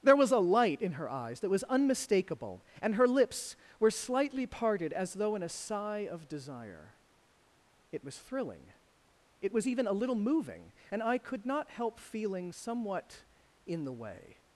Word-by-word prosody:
There 275 0 +12
was 275 -2 +6
a 255 - +7
light 215 +5 +5
in 195 -5 -1
her - - -6
eyes 120 -3 -7
that - - -1
was 195 0 +2
unmistakable, 205 - +1 0.2
and 215 +1 +1
her 250 +3 +8
lips 250 -1 +2 0.2
were 220 0 +7
slightly 265 +2 0
parted 210 -11 0
as 185 -1 -3
though 210 +2 0
in 200 - -4
a 170 - -5
sigh 210 +2 -4
of 165 -3 -11
desire. 120 - -12 1.0
It - - -8
was 140 0 -11
thrilling. 260 - -8 0.7
It 395 - -2
was 225 +2 +2
even 260 0 +1
a 200 - +2
little 250 +5 0
moving, 255 +9 -1 0.2
and 205 +2 -3
I 235 +2 +3
could 250 -2 -8
not 285 +4 -2
help 230 -1 -4
feeling 195 -5 -5
somewhat 225 -1 -6 0.4
in 170 -3 -5
the 135 -2 -6
way. 115 -3 -14
210 Hz, 175 wpm, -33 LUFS, 175-250 Hz, 1.0 s, There